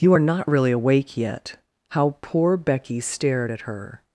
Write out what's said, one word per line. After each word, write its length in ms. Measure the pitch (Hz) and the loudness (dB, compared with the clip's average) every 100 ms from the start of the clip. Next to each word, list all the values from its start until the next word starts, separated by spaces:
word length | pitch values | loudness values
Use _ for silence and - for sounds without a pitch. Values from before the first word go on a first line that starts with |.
You 120 | 175 | 6
are 80 | 180 | 6
not 280 | 156 175 - | 4 0 0
really 240 | 143 131 | 2 2
awake 480 | 120 123 139 139 - | 2 4 2 2 -6
yet." 380 | 110 - - - _ _ _ | -6 -6 -14 -20 _ _ _
How 280 | 160 147 - | 0 0 -2
poor 340 | - 165 170 185 | -4 0 2 0
Becky 440 | 156 131 - 120 | 0 -2 -4 -8
stared 520 | - - 143 131 117 | -6 -2 -2 0 -4
at 120 | 113 | -6
her! 400 | - 104 98 - _ | -10 -10 -12 -18 _